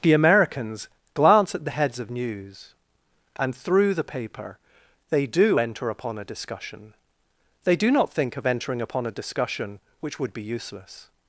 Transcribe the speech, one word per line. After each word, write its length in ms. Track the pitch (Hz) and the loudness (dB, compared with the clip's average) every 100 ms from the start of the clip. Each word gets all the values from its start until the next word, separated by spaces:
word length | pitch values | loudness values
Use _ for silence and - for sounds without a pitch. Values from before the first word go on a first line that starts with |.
The 120 | 170 | 6
Americans 720 | 151 160 202 180 - 110 107 - _ _ | 6 6 6 4 -2 -8 -10 -14 _ _
glance 400 | - 156 214 190 | 2 6 6 4
at 100 | 170 | -6
the 80 | 143 | -6
heads 280 | 131 147 117 | -2 -2 -2
of 100 | 110 | -8
news, 600 | 120 120 104 98 98 - _ _ _ _ _ _ - | -6 -6 -6 -12 -18 -20 _ _ _ _ _ _ -4
and 180 | 131 | -4
through 380 | 127 - 185 202 | -4 2 4 4
the 100 | 175 | 0
paper. 540 | - 135 113 - 98 - _ _ _ _ _ | -4 -8 -8 -10 -14 -14 _ _ _ _ _
They 160 | 151 139 | 0 2
do 320 | 160 220 147 | 4 4 4
enter 320 | 117 110 123 | 0 -2 -6
upon 280 | 104 120 107 | -4 -6 -8
a 60 | |
discussion. 720 | 101 107 - 98 - 104 107 _ _ _ _ _ _ _ - | -10 -12 -10 -10 -12 -16 -20 _ _ _ _ _ _ _ 0
They 100 | 170 | 4
do 160 | 220 | 4
not 220 | 277 190 | 4 2
think 240 | - 131 131 | 0 -2 -2
of 80 | 123 | 0
entering 340 | 123 - 123 | 0 -2 -4
upon 260 | 117 131 117 | -4 -4 -4
a 60 | |
discussion 680 | 101 - - 120 - 104 101 _ _ | -8 -8 -4 -4 -4 -8 -10 _ _
which 180 | 151 - | -10 -6
would 140 | 127 | -6
be 100 | 117 | -6
useless. 680 | 107 117 - 101 95 - - _ | -6 -8 -8 -16 -18 -20 -20 _